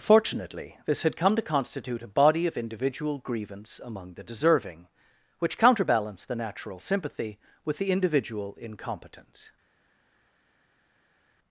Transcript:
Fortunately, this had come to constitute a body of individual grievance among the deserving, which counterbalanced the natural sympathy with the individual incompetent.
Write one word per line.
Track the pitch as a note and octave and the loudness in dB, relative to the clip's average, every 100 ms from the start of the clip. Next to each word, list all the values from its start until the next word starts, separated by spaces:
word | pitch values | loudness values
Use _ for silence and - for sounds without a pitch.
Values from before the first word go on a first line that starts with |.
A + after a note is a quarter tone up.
Fortunately, | - A3 A3 A#2 F2+ F2 C#2+ - - | 8 6 6 -2 -6 -8 -10 -8 0
this | D3 | 2
had | D#3+ | 2
come | - F3+ | 2 2
to | A3 | 2
constitute | G#3+ D3+ B2+ C3 A#2+ A#2+ | 0 0 0 -6 -6 -8
a | A2 | -4
body | C#3 D3 D#3+ E3+ | 6 6 6 -2
of | B2 | -4
individual | A2+ A2 C3+ C3 D3+ C#3+ | -6 -2 -4 -2 -6 -6
grievance | - A#2 G#2 G2+ G#2+ - | -4 -6 -6 -10 -6 -6
among | B2 G#2 F2+ | -6 -10 -10
the | E2+ | -12
deserving, | F#2+ A2+ D#3+ D3+ G2+ E2 F2 _ _ _ _ _ | -4 2 4 4 0 -14 -20 _ _ _ _ _
which | E3+ - | -2 4
counterbalanced | A#3+ A#3 D3 A#2 G#2 G2 - | 6 6 2 2 0 -6 -6
the | |
natural | A#2 A2 - G#2+ F#2 | -4 -6 -8 -10 -4
sympathy | - F#3+ - - A2 G#2 _ _ | 0 0 -2 -6 -8 -8 _ _
with | - D3 | -6 -2
the | G3 | 0
individual | F#3 F3+ D3+ - G#2+ G2+ - | 2 2 2 0 -6 -8 -10
incompetent. | A2+ G#2+ - G2+ - - - - - _ _ _ _ _ _ _ _ _ _ _ _ _ _ _ _ _ _ _ _ | -12 -8 -8 -8 -10 -20 -18 -18 -18 _ _ _ _ _ _ _ _ _ _ _ _ _ _ _ _ _ _ _ _